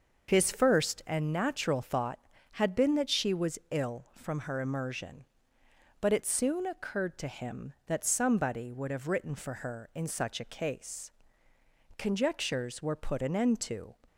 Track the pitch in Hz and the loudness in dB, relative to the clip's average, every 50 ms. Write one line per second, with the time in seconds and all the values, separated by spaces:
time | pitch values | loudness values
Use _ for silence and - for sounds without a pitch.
0 | _ _ _ _ _ - 196 185 180 - - - 254 262 220 160 151 - - - | _ _ _ _ _ 4 6 6 6 4 2 4 6 6 8 6 4 2 -4 -8
1 | - - 156 156 151 151 156 170 214 285 285 - - 170 143 127 120 - - 131 | -6 -4 -2 0 0 0 0 0 0 0 -2 0 0 2 2 0 0 0 0 0
2 | 120 120 139 _ _ _ - - _ _ - - 214 208 185 247 262 285 294 294 | 0 -2 -4 _ _ _ -20 -20 _ _ 0 2 2 2 4 4 4 6 4 2
3 | 285 - - - - 208 190 170 175 170 - - _ _ - 151 135 120 117 123 | 2 2 0 0 2 2 2 2 2 0 -2 -4 _ _ 0 0 0 0 -4 -8
4 | 131 - _ - - - 156 151 131 151 135 131 131 135 135 139 131 127 127 - | -12 -18 _ -12 -6 -4 -4 -4 -4 -4 -4 -2 -2 0 -2 -2 -2 -4 -4 -6
5 | - 90 - - - _ _ _ _ _ _ _ _ _ _ _ - - _ _ | -10 -10 -14 -18 -20 _ _ _ _ _ _ _ _ _ _ _ -20 -20 _ _
6 | - 208 208 - - - - - 247 262 311 359 370 370 349 - - - - 208 | 2 2 4 2 2 -2 0 2 2 2 2 0 -2 -4 -4 -6 -10 -4 -2 -2
7 | 190 180 - - - 131 - - 131 120 - - 117 135 - _ _ - 165 156 | -2 -2 -2 -6 -8 -8 -6 -6 -8 -6 -6 -8 -10 -10 -12 _ _ -2 -2 -2
8 | - - - - 247 254 240 190 151 127 120 117 120 123 123 127 139 135 139 131 | 0 0 0 2 4 4 4 4 2 0 -2 -4 -8 -8 -6 -6 -4 -4 -4 -4
9 | 131 151 185 180 - 160 143 - - 139 123 - - 127 120 113 110 - _ 156 | -2 0 -2 -2 0 -4 -8 -6 -6 -8 -8 -6 -6 -6 -6 -8 -12 -10 _ -6
10 | 165 156 - - 127 117 - - 117 - - - - 151 - - - - - - | -6 -4 -2 -2 -2 -2 -2 -8 -10 -10 -6 -4 -4 -4 -4 -4 -10 -12 -12 -12
11 | - - _ _ - _ _ _ _ _ _ _ _ _ _ _ _ _ - - | -12 -16 _ _ -20 _ _ _ _ _ _ _ _ _ _ _ _ _ -14 -4
12 | - 208 196 190 254 294 - - - - - 127 123 123 - - - 156 151 - | -2 0 2 2 2 0 0 -2 -4 -2 -2 -2 -2 -4 -8 -6 -4 -4 -4 -2
13 | - - 143 127 127 135 165 202 233 247 226 - - - 113 101 - - - _ | -2 -2 0 0 0 0 2 2 4 2 2 2 0 -6 -6 -6 -6 -12 -16 _
14 | - _ _ | -20 _ _